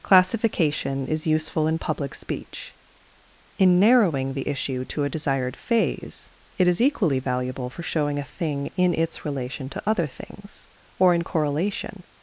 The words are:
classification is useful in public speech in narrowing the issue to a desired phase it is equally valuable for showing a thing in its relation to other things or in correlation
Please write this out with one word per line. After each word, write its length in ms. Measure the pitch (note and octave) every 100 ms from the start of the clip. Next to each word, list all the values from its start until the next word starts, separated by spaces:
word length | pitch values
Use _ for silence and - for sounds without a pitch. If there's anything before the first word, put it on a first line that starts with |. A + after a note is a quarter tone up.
classification 1040 | - F#3 F3+ A3 - - D#3 - - C3+ C3+
is 200 | D#3 D#3
useful 400 | D#3 - D#3 D#3
in 100 | D#3+
public 380 | - D3 C#3
speech 600 | - - C#3+ - - - - _ _ _ _ _ _ _ -
in 220 | F#3 F3+
narrowing 540 | G#3 B3+ G3 C#3+ C3+
the 160 | C3+ -
issue 380 | C#3+ - B2+ B2+
to 180 | -
a 60 | C#3+
desired 440 | D3+ - C3+ B2+
phase 800 | - - A#3 D3+ - - - - _ _ -
it 100 | F3+
is 140 | F3
equally 400 | B3+ - E3+ C3
valuable 480 | C3 B2+ B2+ C3 B2
for 160 | -
showing 340 | - D#3 D3 C#3+
a 60 |
thing 440 | C#3 - D#3+ C#3 C#3+ -
in 180 | F3+
its 300 | E3 E3 -
relation 440 | D3+ C#3 B2+ - C3
to 120 | -
other 220 | - G#3+ D3+
things 600 | - - - - - - _ _ -
or 160 | F#3
in 100 | E3+
correlation 840 | E3 D#3+ D3+ C#3+ G3+ - - - - _